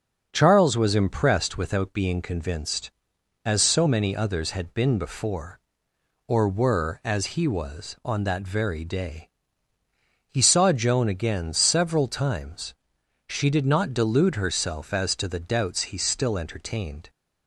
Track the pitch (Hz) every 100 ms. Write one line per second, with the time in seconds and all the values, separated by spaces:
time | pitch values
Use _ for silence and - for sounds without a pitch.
0 | _ _ _ - 151 202 165 117 110 104
1 | 98 - 143 95 - - 90 98 98 104
2 | 92 90 - 87 85 82 76 - - _
3 | _ _ _ _ 113 107 - - 165 113
4 | 101 101 107 90 80 95 85 - 131 110
5 | 82 - 110 92 82 - _ _ _ _
6 | _ _ - 117 104 95 127 98 80 -
7 | 120 104 - 170 165 92 71 76 - -
8 | - 104 101 92 95 104 110 80 82 92
9 | 90 78 - _ _ _ _ _ _ _
10 | _ _ _ 139 - 175 190 135 120 123
11 | 113 92 117 101 82 80 - 165 175 160
12 | 131 - 139 92 71 - - _ _ _
13 | _ _ - - 143 151 135 151 185 120
14 | 110 120 185 104 92 - 90 78 - 98
15 | 95 - 95 87 82 117 95 - - 92
16 | - - 131 98 80 - - 113 82 73
17 | - _ _ _